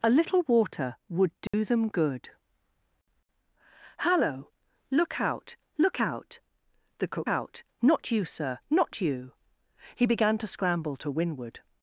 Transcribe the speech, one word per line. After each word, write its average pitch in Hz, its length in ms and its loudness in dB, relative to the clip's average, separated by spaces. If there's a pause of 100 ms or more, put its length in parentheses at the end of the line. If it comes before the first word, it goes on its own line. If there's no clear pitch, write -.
A 233 60 4
little 320 380 4
water 180 500 0 (120)
would 180 200 2 (120)
do 214 220 -4
them 226 240 0
good. 151 440 -2 (1700)
Hallo! 180 500 2 (400)
Look 320 320 0
out! 156 340 -2 (220)
Look 311 240 2
out!" 143 380 -4 (600)
The 175 80 -2
cook - 220 -6
out. 151 340 -4 (200)
"Not 277 280 2
you, 214 140 0
sir 135 360 -6 (100)
not 311 320 0
you!" 131 320 -4 (600)
He 240 120 2
began 214 320 2
to 220 80 -4
scramble 165 580 -2
to 147 60 -2
windward. 135 500 -4 (220)